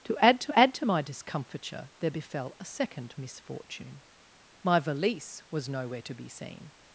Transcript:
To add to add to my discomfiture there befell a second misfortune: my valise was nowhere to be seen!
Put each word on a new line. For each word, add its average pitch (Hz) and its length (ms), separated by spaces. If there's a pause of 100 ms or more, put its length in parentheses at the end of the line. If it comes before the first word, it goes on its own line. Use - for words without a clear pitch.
To - 120
add 247 240
to - 120
add 262 220
to - 120
my 180 160
discomfiture 139 960
there 160 120
befell 143 520
a 190 40
second - 520
misfortune: - 880 (600)
my 175 160
valise 151 720
was 139 180
nowhere 127 340
to 127 120
be 123 140
seen! - 440 (220)